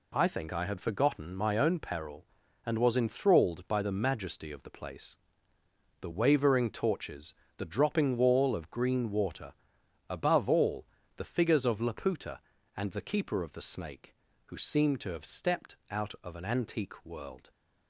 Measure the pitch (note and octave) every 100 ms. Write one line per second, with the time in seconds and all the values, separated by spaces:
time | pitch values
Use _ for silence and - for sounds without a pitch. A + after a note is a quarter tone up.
0 | _ B2+ F3+ - D#2+ F2 F#2 G2 - G2+
1 | C#3+ - D#2 F#2 G#2+ G#2 D3+ F3+ - E2+
2 | D#2 D2 _ _ _ _ - A2+ A#2+ A#2
3 | A2+ - G3+ E3 G2 E2 - G#2 G2+ F#2+
4 | C3 B2+ F#2 - D#2 D2 - - C#2+ C2+
5 | - - _ _ _ _ _ _ _ _
6 | E2+ E2+ B2 D3 C#3+ C3 A#2 - A#2 G2
7 | - D2 - - _ - E2 F2+ D3+ -
8 | C#3+ A#2+ B2+ B2+ C3+ F#2+ E2 A#2+ B2+ B2+
9 | A#2 G#2 G2 - D2 _ _ _ _ _
10 | _ F2+ D3 D#3+ - E3 A#2+ C#2 - _
11 | _ - - - E3+ D#3 B2 G#2 A#2+ -
12 | G3 F3+ - C2+ _ _ _ - G2+ G2
13 | - G#3 - G2+ D#2+ - - - D#2+ C2+
14 | - _ _ _ _ B2 - D3 D3+ C3+
15 | G2 E2 - - F3+ F3 - - _ G#2
16 | G#2 - F#2 E2+ F#2 B2+ A#2 - G2 -
17 | D#2+ D#2+ C#2+ B1+ - _ _ _